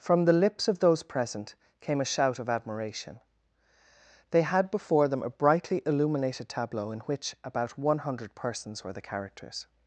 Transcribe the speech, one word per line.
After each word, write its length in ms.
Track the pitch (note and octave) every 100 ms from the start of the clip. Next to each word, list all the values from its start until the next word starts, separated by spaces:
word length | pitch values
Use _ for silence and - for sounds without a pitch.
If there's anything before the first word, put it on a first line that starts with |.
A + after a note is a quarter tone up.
From 240 | - F3
the 80 | E3+
lips 340 | E3+ G3+ - -
of 120 | F#3+
those 240 | F3 D#3+
present 500 | - C3+ A#2 G#2 G2+ - _ _
came 220 | - C#3+
a 40 |
shout 340 | C3 - C3+ B2
of 100 | A#2+
admiration. 680 | A#2 A2+ G#2+ A2 - - A#2 _ _ _ _ _ _ _ _ _ _ _
They 100 | E3
had 300 | E3 F#3 F#3+
before 360 | G#3 - D3+ D3
them 140 | C3
a 100 | A#2+
brightly 540 | - D3 E3+ - F#3+
illuminated 600 | - C#3+ D3+ D3 C3 - A#2+
tableau 460 | - A#2 A2+ G#2
in 80 | A2
which 340 | - C#3 - -
about 360 | - A#2+ A#2+ -
one 180 | C#3+ D3+
hundred 380 | C#3+ B2 G#2+ -
persons 480 | B2 A2 G#2+ G#2+
were 100 | F#2
the 80 | G2
characters. 640 | - G2+ G2 - - - - _